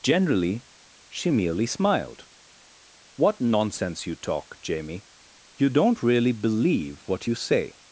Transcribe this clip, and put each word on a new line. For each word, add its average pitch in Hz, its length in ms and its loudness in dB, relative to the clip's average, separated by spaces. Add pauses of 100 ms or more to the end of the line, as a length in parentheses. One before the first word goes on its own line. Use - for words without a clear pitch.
Generally 120 640 2 (420)
she - 220 -4
merely 101 380 2
smiled. 117 640 -2 (880)
"What 185 240 2
nonsense 107 680 0
you 82 100 -6
talk, - 460 -6
Jamie! 80 420 -6 (520)
You 135 120 2
don't 170 340 2
really 120 300 2
believe 110 760 -2
what 92 200 -2
you 117 80 -2
say." - 440 -2 (140)